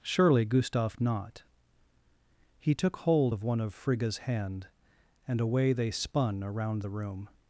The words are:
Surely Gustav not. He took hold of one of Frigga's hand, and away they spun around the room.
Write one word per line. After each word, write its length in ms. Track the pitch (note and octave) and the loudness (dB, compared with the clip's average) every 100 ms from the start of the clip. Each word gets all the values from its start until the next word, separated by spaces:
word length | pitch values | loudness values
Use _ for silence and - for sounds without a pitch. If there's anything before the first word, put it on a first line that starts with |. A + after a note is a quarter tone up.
Surely 440 | - - F3+ B2+ | -2 4 6 6
Gustav 540 | G#2+ B2+ B2 A#2+ A2+ - | 4 2 2 -2 -2 0
not. 440 | A#2+ A2 G#2 - _ _ _ _ _ _ _ _ _ _ _ _ | 0 0 -6 -18 _ _ _ _ _ _ _ _ _ _ _ _
He 140 | D3+ | -2
took 220 | D3 F#3 - | 2 0 0
hold 360 | E3 D#3+ B2+ | 2 4 4
of 120 | G#2+ | 0
one 180 | A2+ A#2 | -2 -2
of 140 | A2 | -2
Frigga's 440 | - - A#2+ A2+ G#2 | -4 -2 0 -2 -4
hand, 480 | - A#2 F#2+ F#2+ F#2+ _ _ _ _ _ - | -4 -4 -4 -8 -12 _ _ _ _ _ -4
and 140 | A#2+ | -2
away 320 | A2+ B2+ C3 | 0 2 2
they 180 | B2 A2+ | 2 -2
spun 520 | - - D3 B2 G2 | -4 -4 0 0 -2
around 400 | G2 G#2+ A2 G#2+ | -4 -4 -2 -4
the 100 | G2+ | -4
room. 380 | G#2 G#2 F#2+ G2+ _ | -6 -8 -8 -12 _